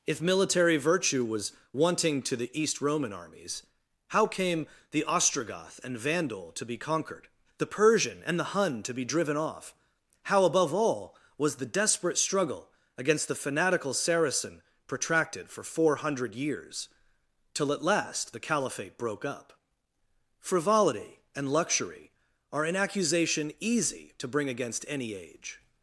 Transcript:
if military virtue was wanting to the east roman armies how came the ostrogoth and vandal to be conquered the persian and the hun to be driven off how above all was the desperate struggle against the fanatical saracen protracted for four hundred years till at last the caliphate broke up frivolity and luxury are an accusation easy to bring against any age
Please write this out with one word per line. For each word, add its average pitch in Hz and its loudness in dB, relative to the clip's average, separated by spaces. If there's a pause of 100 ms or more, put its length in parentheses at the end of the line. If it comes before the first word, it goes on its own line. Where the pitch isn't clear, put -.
if 156 -2
military 180 4
virtue 143 2
was 110 -2 (200)
wanting 156 2
to - -2
the 120 -6 (100)
east 156 -2
roman 143 -2
armies 85 -12 (460)
how 214 4
came 175 0 (260)
the 147 2
ostrogoth 110 -2
and 127 -8
vandal 117 -4
to - -10
be 117 -6
conquered 147 -4 (320)
the 151 -2
persian 175 4
and 170 0
the 151 -2
hun 175 0
to 120 -6
be 127 -4
driven 147 0
off - -6 (480)
how 196 6
above 175 4
all 170 0 (220)
was 143 0
the 131 -4
desperate 175 0
struggle 160 0 (280)
against 147 0
the 139 -2
fanatical 151 0
saracen 135 0 (260)
protracted 151 -2
for - -14
four 156 4
hundred 127 -2
years 127 -6 (640)
till 143 0
at 139 -2
last 170 0
the 117 -12
caliphate 127 -4
broke 110 -4
up - -10 (840)
frivolity 180 2 (160)
and 139 -4
luxury 101 -2 (400)
are 147 -2
an 175 -2
accusation 170 0
easy 170 -2
to 135 -8
bring 143 0
against 120 -6
any 127 -4
age - -14 (220)